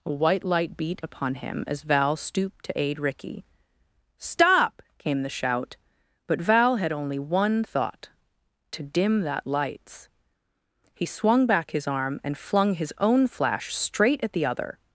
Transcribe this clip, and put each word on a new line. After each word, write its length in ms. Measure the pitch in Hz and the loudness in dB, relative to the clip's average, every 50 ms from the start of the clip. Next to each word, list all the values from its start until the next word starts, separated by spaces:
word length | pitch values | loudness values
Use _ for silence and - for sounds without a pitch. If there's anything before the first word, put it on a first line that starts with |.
| _ | _
A 60 | 170 | -6
white 320 | 147 139 156 160 190 196 - | -2 2 2 2 2 2 0
light 360 | 185 180 170 175 - - | 0 0 0 0 -2 -4
beat 240 | - 156 160 180 - | -6 -4 -4 -4 -6
upon 340 | - - - - 143 131 135 | -8 -12 -6 -4 -2 -2 -2
him 280 | 131 - - - - - | -4 -6 -6 -6 -6 -4
as 160 | - 147 143 | -6 -6 -8
Val 340 | 147 151 147 139 139 143 156 | -2 0 2 2 4 2 0
stooped 480 | 156 - - - 190 190 190 _ _ - | -2 -6 -6 -4 -2 -2 -4 _ _ -10
to 120 | - - - | -6 -4 -2
aid 200 | 143 143 147 147 | -2 -2 -4 -2
Ricky. 460 | 143 139 - - - - - - - _ _ _ _ _ _ _ _ _ _ _ _ _ _ | -4 -4 -4 -4 -12 -12 -12 -12 -14 _ _ _ _ _ _ _ _ _ _ _ _ _ _
"Stop!" 680 | _ - - - - 339 359 381 339 202 - _ - - _ _ _ | _ -14 -12 2 4 6 6 6 4 4 0 _ -12 -20 _ _ _
came 240 | - 151 143 135 | -4 -2 -2 -2
the 60 | 135 139 | -2 -4
shout, 480 | - - - 127 123 123 - _ - _ _ _ _ _ _ _ _ _ _ | -6 -4 -2 0 0 0 -2 _ -12 _ _ _ _ _ _ _ _ _ _
but 140 | - 160 - | -2 -2 0
Val 360 | 170 196 220 233 240 247 254 | 2 4 4 6 6 4 2
had 160 | 214 180 160 | 0 -2 -2
only 260 | 156 147 147 143 139 139 | -2 -2 -4 -4 -4 -4
one 460 | 139 147 170 190 202 214 220 220 | -4 -2 0 2 2 2 0 0
thought, 480 | 220 - - 139 120 101 - _ - - _ _ _ _ _ _ _ _ _ _ _ _ | -2 -2 0 -2 -2 -2 -4 _ -20 -20 _ _ _ _ _ _ _ _ _ _ _ _
to 100 | - - | -12 -12
dim 400 | 147 143 - 170 190 214 220 214 | -12 -4 0 0 2 2 2 0
that 240 | 180 147 139 - _ | 0 -2 -4 -4 _
lights. 640 | 135 139 143 147 131 - - _ - - - - _ _ _ _ _ _ _ _ _ _ _ _ _ _ _ _ _ _ | -2 -2 -2 -2 -2 -6 -12 _ -20 -20 -20 -20 _ _ _ _ _ _ _ _ _ _ _ _ _ _ _ _ _ _
He 120 | _ 175 | _ -6
swung 400 | - - - - 214 233 254 262 | -6 -4 0 2 4 6 6 4
back 240 | 226 208 170 160 - | 4 2 2 2 -2
his 140 | - 151 - | -4 -2 -2
arm 340 | 143 139 135 135 135 139 - - | 0 -2 -2 -2 -2 -4 -4 -4
and 140 | 143 143 - | -6 -6 -6
flung 360 | - - - 196 196 208 190 | -6 0 2 4 4 4 2
his 180 | 156 160 147 - - | 0 -4 -6 -2 0
own 300 | - 214 240 262 269 247 | 2 4 4 4 2 2
flash 460 | - - 139 120 104 - - - - | 0 0 0 0 0 -2 -4 -8 -8
straight 500 | - - - - - 208 247 294 - - | -6 -6 -6 0 2 2 2 2 0 -2
at 80 | 214 | -4
the 140 | - 175 151 | -2 -2 0
other. 320 | 127 123 - - - - _ _ _ | 0 -2 -4 -6 -8 -10 _ _ _